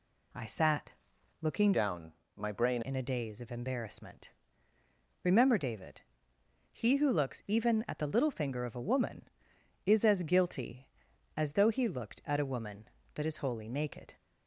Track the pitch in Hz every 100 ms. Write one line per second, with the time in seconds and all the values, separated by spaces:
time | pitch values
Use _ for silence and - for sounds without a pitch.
0 | _ _ _ - 117 - 156 147 - -
1 | _ _ _ _ 156 - 208 131 104 87
2 | 80 _ _ - 104 101 123 120 117 135
3 | 123 127 113 107 117 120 123 123 110 -
4 | 95 82 - _ _ _ _ _ _ _
5 | _ _ 180 196 269 220 135 107 82 -
6 | _ _ _ _ _ _ _ - 233 269
7 | 294 185 135 - - 220 233 220 - 151
8 | 147 196 302 - 143 123 123 120 135 269
9 | - - - _ _ _ _ _ - 214
10 | 220 196 160 180 180 - 120 127 - _
11 | _ _ _ - 151 202 214 220 240 131
12 | 110 - - 147 139 127 110 101 110 _
13 | _ - 151 - 139 113 110 131 151 -
14 | - - _ _